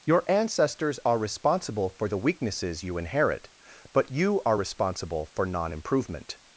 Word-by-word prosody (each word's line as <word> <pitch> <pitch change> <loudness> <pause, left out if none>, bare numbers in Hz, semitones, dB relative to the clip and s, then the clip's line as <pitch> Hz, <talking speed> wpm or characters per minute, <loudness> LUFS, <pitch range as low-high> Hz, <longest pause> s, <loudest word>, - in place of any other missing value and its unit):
Your 170 +3 +5
ancestors 155 - +2
are 120 -1 +4
responsible 105 - 0
for 105 - 0
the 105 0 -2
weaknesses 95 - -1
you 90 -1 -5
inherit, 85 -1 0 0.4
but - - +3
you 190 +8 +2
are 110 -1 +5
responsible 95 -5 -2
for 80 - -2
non 85 -3 -3
improvement. 120 - -3
105 Hz, 145 wpm, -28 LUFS, 90-150 Hz, 0.4 s, Your